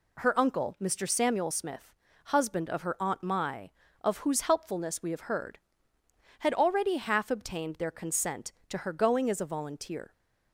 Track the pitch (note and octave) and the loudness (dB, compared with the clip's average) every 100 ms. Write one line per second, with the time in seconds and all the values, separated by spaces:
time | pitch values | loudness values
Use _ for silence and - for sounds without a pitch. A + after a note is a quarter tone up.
0 | _ - B3 A#3 C4 E3+ B2+ - F#3+ - | _ 0 2 4 4 2 -2 -2 -4 -2
1 | F#3+ - A#3+ G#3+ E3 - D#3+ C3 - _ | -2 2 2 2 0 -4 -6 -10 -16 _
2 | _ _ - C#4+ A#3+ F3+ E3 E3 F3 - | _ _ 2 4 4 -2 -2 -2 -2 -2
3 | F#3+ F#3 F#3 F#3+ D3+ B2+ F#2+ _ _ _ | -2 -2 0 0 0 -4 -12 _ _ _
4 | - - D4 C4+ - D#4+ - F#3 E3 - | -2 0 0 0 2 2 2 -4 -4 -4
5 | E3+ E3 - G3+ - - _ _ _ _ | -4 -6 -4 -4 -4 -16 _ _ _ _
6 | _ _ _ _ D4+ A#3 E4 G4+ G4+ E4 | _ _ _ _ 0 4 4 4 0 0
7 | A3+ G#3+ - A#3+ - F3 D#3+ D#3 E3 - | 2 0 0 -4 -4 -4 -4 -2 -4 -4
8 | E3 - F3 C3+ - _ _ - F#3+ D#3+ | -4 -2 -2 -4 -10 _ _ -6 -6 2
9 | A3 B3 B3+ G3 E3 D#3 D3 D3 - D#3+ | 4 4 2 0 -2 -4 -6 -8 -8 -8
10 | - _ _ _ _ | -10 _ _ _ _